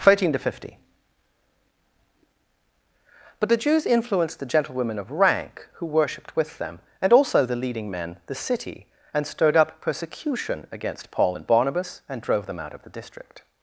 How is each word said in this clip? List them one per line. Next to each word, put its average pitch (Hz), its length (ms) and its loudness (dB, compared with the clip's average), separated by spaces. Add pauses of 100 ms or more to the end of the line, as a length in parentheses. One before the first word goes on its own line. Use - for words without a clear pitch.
Thirteen 196 320 6
to 131 60 0
fifty - 400 -6 (2500)
But 202 100 0
the 226 140 2
Jews 302 220 2
influenced 233 540 0
the 135 80 -6
gentlewomen 127 500 0
of 104 140 -8
rank 143 640 0
who - 100 -6
worshipped 151 500 -2
with 156 220 -2
them, 85 220 -8 (240)
and 196 100 6
also 240 320 6
the 120 100 -2
leading 117 360 -4
men 87 340 -6
the - 80 -8
city, - 540 -8 (260)
and 147 140 -2
stirred 151 280 2
up 156 240 4
persecution 165 920 -6
against - 400 -8
Paul 92 260 0
and 80 100 -10
Barnabas 139 640 0
and 127 140 -8
drove 104 240 -2
them 90 140 -8
out 76 140 -10
of - 80 -16
the 90 80 -18
district. - 520 -16 (200)